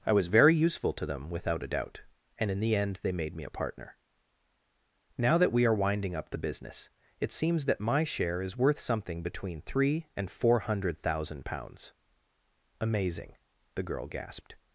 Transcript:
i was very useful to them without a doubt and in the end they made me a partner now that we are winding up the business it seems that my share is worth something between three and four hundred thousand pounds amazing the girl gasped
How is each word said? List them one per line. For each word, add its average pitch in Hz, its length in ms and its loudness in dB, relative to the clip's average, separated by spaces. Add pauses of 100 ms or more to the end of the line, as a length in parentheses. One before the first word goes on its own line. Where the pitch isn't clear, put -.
i - 100 2
was 95 140 4
very 127 280 8
useful 156 380 2
to - 120 -4
them 73 240 -4
without 85 320 -2
a - 60 -6
doubt 73 340 -4 (380)
and 107 100 0
in 98 100 -2
the 110 160 2
end 101 280 0
they 95 80 0
made 85 240 -4
me 80 80 -6
a - 80 -10
partner - 460 -6 (1200)
now 123 200 4
that 175 140 4
we 120 140 4
are 113 80 4
winding 98 420 0
up 80 160 -6
the - 80 -6
business 76 500 -6 (320)
it 123 120 -2
seems 165 340 0
that - 140 0
my 127 240 2
share 90 360 -2
is 95 160 -4
worth 135 240 4
something 95 420 -2
between 85 380 -6
three 139 460 0 (100)
and 95 140 -4
four 117 300 4
hundred 95 420 -2
thousand 80 420 -2
pounds - 480 -10 (880)
amazing 98 560 -2 (380)
the 95 80 -2
girl 71 240 -4
gasped - 480 -10 (200)